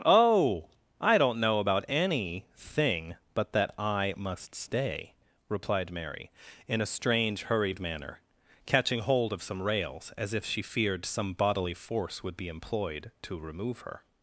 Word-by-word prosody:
"Oh! 215 - +7 0.3
I - - +7
don't 125 -5 +4
know 110 -1 +4
about 100 -1 +2
any 135 - 0
thing 85 - 0 0.2
but - - -1
that - - +2
I 100 -2 0
must 95 -2 -7
stay," - - -3 0.3
replied 95 -2 -2
Mary, 85 -4 -8 0.4
in 110 -1 +1
a 105 - -1
strange 115 -4 +2
hurried 105 -4 +1
manner, 80 -6 -7 0.4
catching 120 -2 +3
hold 120 -2 +2
of 95 -5 -5
some 95 -3 -6
rails 100 -2 -2
as - - -4
if - - -1
she - - -2
feared 95 -5 0
some 100 -5 -2
bodily 95 -2 +1
force 85 - -5
would 90 -2 -6
be 95 -2 -7
employed 85 -1 -5
to 90 - -8
remove 100 +10 -6
her. - - -12
100 Hz, 155 wpm, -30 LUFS, 90-115 Hz, 0.4 s, Oh